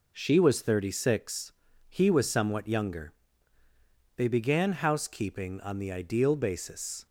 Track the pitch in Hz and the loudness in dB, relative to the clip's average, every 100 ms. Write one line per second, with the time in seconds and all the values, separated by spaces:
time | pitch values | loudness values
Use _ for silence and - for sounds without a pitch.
0 | _ - - 160 170 117 - 107 98 - | _ -10 2 6 6 4 0 0 0 -2
1 | 127 107 - - - _ _ _ - - | 0 0 -2 -12 -12 _ _ _ -14 2
2 | 196 160 113 120 104 104 104 110 104 85 | 4 4 2 0 0 -2 -2 -2 -2 -6
3 | 78 _ _ _ _ _ _ _ _ _ | -12 _ _ _ _ _ _ _ _ _
4 | _ - 120 117 113 151 196 170 156 151 | _ -4 0 2 2 2 2 0 0 0
5 | - - 98 - 92 95 98 98 98 92 | -4 -6 -6 -4 -8 -8 -8 -6 -6 -6
6 | 85 113 135 151 113 87 - - - - | -4 0 2 2 -2 -4 -10 -12 -12 -12
7 | - | -14